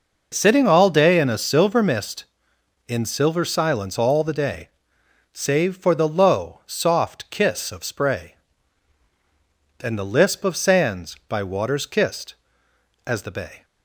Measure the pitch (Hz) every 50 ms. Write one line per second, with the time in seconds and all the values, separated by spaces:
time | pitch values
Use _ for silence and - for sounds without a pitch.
0 | _ _ _ _ _ _ - - - 196 226 285 262 208 160 170 196 196 147 156
1 | 147 170 180 170 147 127 110 101 - - 123 147 185 214 196 247 214 180 123 107
2 | - - - - - _ _ _ _ _ _ _ _ _ _ _ _ - 120 117
3 | 113 - - - 139 160 160 175 165 - - 175 156 160 143 107 98 95 - -
4 | 117 123 143 156 156 160 151 151 147 127 95 78 - _ _ _ _ _ _ _
5 | _ _ _ _ _ _ _ - - - 139 151 170 190 185 - - 185 165 147
6 | 160 156 151 180 196 190 143 98 85 85 - _ _ - - - - 170 170 160
7 | 120 - - - - _ - - 208 185 - - - - 90 87 - - - -
8 | 143 139 123 87 80 82 _ _ _ _ _ _ _ _ _ _ _ _ _ _
9 | _ _ _ _ _ _ _ _ _ _ _ _ _ _ _ _ - 120 113 104
10 | 98 98 104 139 185 196 - - - 190 160 - - 196 185 185 156 117 98 90
11 | 85 - - _ _ _ 120 104 101 90 92 98 107 120 143 143 - _ - 220
12 | 190 110 - - - - - _ _ _ _ _ _ _ _ _ _ _ _ _
13 | _ - 123 104 - 104 90 101 90 76 - - _ _ _ _